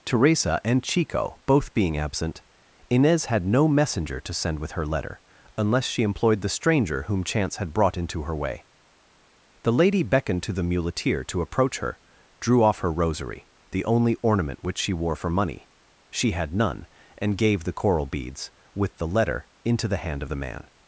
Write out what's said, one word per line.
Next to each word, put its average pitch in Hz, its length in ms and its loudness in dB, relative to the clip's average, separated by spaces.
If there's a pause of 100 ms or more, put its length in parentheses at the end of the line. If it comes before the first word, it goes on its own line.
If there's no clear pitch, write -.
Teresa 127 600 4
and 123 180 2
Chico - 600 -2
both 139 280 2
being 85 240 2
absent, 76 440 -4 (480)
Inez 147 360 4
had 104 200 0
no 123 220 4
messenger 98 540 0
to - 120 -8
send 80 260 -4
with 78 140 -8
her 80 120 -4
letter, 76 360 -4 (360)
unless 110 280 2
she - 180 -2
employed 107 380 2
the 98 80 -2
stranger 92 540 0
whom 95 200 -2
chance 95 340 -4
had 85 160 -6
brought 101 240 2
into 82 260 -4
her 78 120 -4
way. 71 300 -6 (1000)
The 117 80 2
lady 180 320 4
beckoned 104 400 0
to 101 100 -4
the 87 100 -2
muleteer 87 600 -2
to 90 160 -4
approach 127 380 0
her, - 200 -6 (400)
drew 117 240 4
off 107 160 4
her 87 120 0
rosary 76 560 -2 (220)
the - 160 -2
only 117 360 4
ornament 95 420 2
which 92 140 -4
she - 140 -2
wore 82 240 0
for 87 140 -6
money 87 400 -2 (400)
she - 220 -2
had 80 220 -4
none, 90 340 -2 (320)
and 104 180 -2
gave 104 260 2
the 90 80 -2
coral 85 340 0
beads, 67 460 -8 (240)
with 98 220 -2
the 82 100 -2
letter, 85 400 0 (160)
into 117 240 0
the 98 80 0
hand 76 260 -6
of 71 80 -6
the 76 80 -4
man. 65 340 -8 (180)